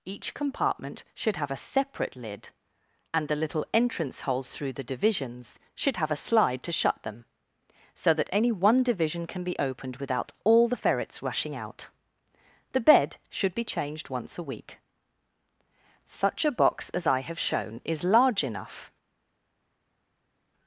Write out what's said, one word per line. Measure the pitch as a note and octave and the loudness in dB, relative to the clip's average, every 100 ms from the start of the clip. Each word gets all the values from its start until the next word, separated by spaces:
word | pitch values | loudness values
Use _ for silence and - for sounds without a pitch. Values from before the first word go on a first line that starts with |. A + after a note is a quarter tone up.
Each | - G3 - | -10 -8 -8
compartment | - C#4+ - C#3+ - C#3 - - | -4 -4 0 0 0 -6 -10 -16
should | - A3+ | -4 -2
have | D#3 D3 | -2 -4
a | C3+ | -4
separate | - C4+ C4+ - - | 0 0 0 -4 -6
lid, | B2+ A#2 G2+ - _ _ _ _ _ _ | -4 -8 -8 -12 _ _ _ _ _ _
and | E3 D3+ | -4 -2
the | |
little | D3+ D#3 D#3 - | -2 0 -2 0
entrance | A3 A#3+ - C#3+ - | 2 2 0 -4 -4
holes | - B2+ C3+ | -2 -2 -4
through | - C#3 | -6 -6
the | B2+ | -6
divisions | B2+ C3 G#3 G3+ B2+ B2 B2 - _ | -6 0 2 0 -6 -8 -12 -14 _
should | - - A3 | -2 -2 0
have | D#3+ | 0
a | D#3 | 0
slide | - A3+ D#3 C3 | 4 4 4 0
to | - | -4
shut | E3 - - | 0 0 0
them, | A2 A2 - _ _ _ _ _ _ | -6 -10 -18 _ _ _ _ _ _
so | - - | 0 2
that | D#3 - | 4 2
any | G#3 A#3+ | 2 0
one | G3 G3 B3+ | 4 4 4
division | B3 F#3 D#3 E3+ E3+ | 2 0 0 -2 -6
can | F3+ | -4
be | F3 - | -4 -2
opened | C#3 C3 C3 B2 | -2 -4 -8 -6
without | C3+ B2+ - _ | -2 -2 -2 _
all | - A3+ A#3 | 4 6 6
the | |
ferrets | A3+ F#3 B2+ - - | 2 2 2 -2 -4
rushing | C3+ - D3+ | -4 -4 -6
out. | C3+ A2 - - _ _ _ _ _ _ _ _ | -6 -8 -10 -18 _ _ _ _ _ _ _ _
The | C4 | 4
bed | A#3 C4 D3 - _ | 8 8 6 -6 _
should | - F#3+ | -2 -2
be | A#3 | -2
changed | A#3 - D3 D#3 - | -4 -4 -4 -6 -6
once | C3 - - | -6 -4 -8
a | |
week. | D3+ A2+ - - _ _ _ _ _ _ _ _ _ _ _ _ | -6 -8 -10 -20 _ _ _ _ _ _ _ _ _ _ _ _
Such | _ - G3 - | _ 0 0 0
a | D4+ | -2
box | A#3+ C#3 - - | 2 2 2 -6
as | F3 D#3+ | -2 0
I | C3 | 0
have | C3 E3 | -2 -6
shown | - C#3 G#2 A#2 | -2 -2 -2 -8
is | - D#3 | -6 -2
large | F3 A3 C4 G3+ | 4 6 4 2
enough | C3 G#2 - - - _ _ _ _ _ _ _ _ _ _ _ _ _ _ _ _ _ | -4 -6 -8 -16 -20 _ _ _ _ _ _ _ _ _ _ _ _ _ _ _ _ _